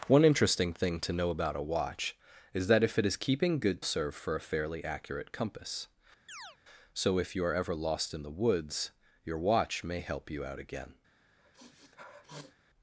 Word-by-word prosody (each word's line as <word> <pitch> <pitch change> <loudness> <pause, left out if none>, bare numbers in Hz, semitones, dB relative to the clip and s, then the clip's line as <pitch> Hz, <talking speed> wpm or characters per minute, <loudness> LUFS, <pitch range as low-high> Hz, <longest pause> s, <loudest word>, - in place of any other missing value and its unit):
One 140 +4 +9
interesting 105 - +6
thing 85 0 -1
to 90 - -1
know 85 0 0
about 80 -3 -2
a - - -3
watch 80 +3 -3 0.4
is 95 0 -1
that 110 +1 +7
if 115 - +2
it 115 - +4
is 95 -2 +3
keeping 150 +4 +1
good 100 -7 0
serve 75 - 0
for - - -3
a - - -6
fairly 80 +1 -3
accurate - - -7
compass. - - -5 1.1
So 95 -2 +2
if 90 - -1
you 90 -3 -1
are 85 - +1
ever 90 0 -1
lost 80 -1 -1
in 80 -3 -8
the 75 - -10
woods, 80 -5 0 0.3
your 80 0 -5
watch 80 - +2
may 85 +1 -4
help - - -7
you - - -6
out - - -8
again. - - -11
90 Hz, 175 wpm, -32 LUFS, 80-105 Hz, 1.1 s, One